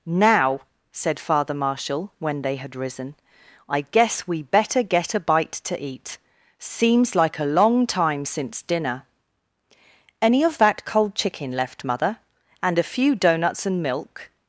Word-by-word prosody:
"Now," 170 -7 +4 0.3
said 155 -4 -3
Father 150 -2 0
Marshall, 140 +6 -4
when 150 -3 -4
they 135 0 -2
had 135 -1 -12
risen, 130 +2 -8 0.5
"I 145 0 0
guess 225 +11 +2
we 170 -3 -4
better 210 - +2
get 175 -3 0
a 210 - +1
bite 160 -3 0
to 175 - -5
eat. 135 -2 -10 0.4
Seems 235 +1 +2
like 165 -3 +2
a 150 - -2
long 215 +12 +4
time 155 -9 0
since 140 -3 -6
dinner. 140 -7 -3 1.2
Any 240 +5 +5
of 330 -1 +1
that 210 -2 +4
cold 215 -1 +1
chicken 155 -11 -3
left, 130 +1 -5
Mother? 135 - -2 0.4
And 180 -2 +1
a 170 - +1
few 275 +3 +2
doughnuts 170 -4 +1
and 185 -3 -1
milk? 130 -4 -6
165 Hz, 155 wpm, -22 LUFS, 140-210 Hz, 1.2 s, Any